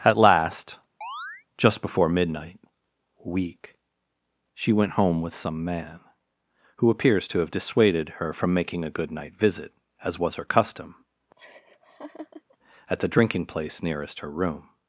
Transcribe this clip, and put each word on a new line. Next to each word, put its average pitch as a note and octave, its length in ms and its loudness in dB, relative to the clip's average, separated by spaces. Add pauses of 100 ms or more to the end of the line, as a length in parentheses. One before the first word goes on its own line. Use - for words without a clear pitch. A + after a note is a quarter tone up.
At A2 140 6
last, F2+ 600 4 (800)
just - 240 2
before F#2 260 2
midnight,, E2+ 520 -2 (640)
weak F2+ 520 -6 (800)
she - 180 -2
went G#2 200 2
home F2 280 4
with E2 140 -6
some D#2+ 300 -6
man E2+ 360 -8 (760)
who A#2 140 4
appears A2+ 380 2
to F#2 120 -2
have D#2+ 100 -2
dissuaded F2+ 680 2
her D#2+ 140 -6
from F2+ 220 0
making F2 300 -2
a D#2 60 -6
good D#2+ 200 -6
night D2+ 260 -12
visit, F2+ 360 0 (320)
as F2 160 -6
was E2 160 -2
her - 80 -8
custom, - 600 -2 (1900)
at F#2 100 -2
the F#2 80 0
drinking G2+ 380 2
place D#2 360 -8
nearest D2+ 380 -6
her D2+ 100 -10
room. D#2 400 -4 (180)